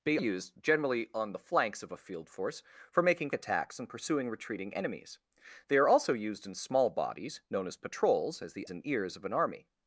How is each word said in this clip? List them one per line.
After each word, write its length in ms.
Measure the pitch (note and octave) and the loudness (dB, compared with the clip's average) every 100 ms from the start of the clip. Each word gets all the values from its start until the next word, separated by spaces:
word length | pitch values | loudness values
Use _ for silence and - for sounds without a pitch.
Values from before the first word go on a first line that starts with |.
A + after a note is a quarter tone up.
They 140 | - D3+ | 2 2
used, 380 | A#2+ F#2 - - | 2 -2 -6 -4
generally 460 | - D#3 C#3+ A#2+ - | 2 4 4 0 -2
on 180 | A2+ G#2+ | -4 -4
the 60 | F#2 | -6
flanks 440 | - E3+ A2+ - | 0 0 0 -4
of 100 | G#2+ | -12
a 60 | F2 | -12
field 300 | - E2+ D#2+ | -10 -10 -10
force, 340 | - G2 - _ - - | -6 -6 -6 _ -20 0
for 100 | - | 4
making 280 | F3 E3+ C#3+ | 4 2 -2
attacks 460 | - - F2+ D2+ - | -4 0 -2 -2 -8
and 100 | A#2+ | -12
pursuing 400 | A#2 - D3 B2 | -10 -2 0 0
retreating 440 | A2 - G2+ G2 | -6 -8 -6 -6
enemies; 440 | - F3+ F2 - - _ _ - - _ | -4 -4 -6 -14 -20 _ _ -20 -20 _
they 80 | C#3 | 4
are 100 | C#3 | 6
also 260 | C4+ - | 6 4
used 320 | A#2+ G#2+ G2+ | -2 -2 -6
in 100 | G2 | -10
small 360 | F#2 - C3 A#2 | -12 0 2 4
bodies, 500 | E2+ C2+ A1+ A#2 - _ | 2 -2 -4 -10 -10 _
known 200 | G2+ F2+ | -4 -2
as 80 | - | -8
patrols, 680 | G2+ - G3+ A2+ C#3+ F3 | -10 2 4 4 2 -4
as 120 | E2+ | -10
the 140 | - - | -10 -10
and 160 | F2+ | -8
ears 300 | D3 B2+ F#2 | -2 -2 -2
of 80 | E2+ | -6
an 100 | F#2+ | -4
army. 360 | B2 D3 - _ _ | 0 0 -2 _ _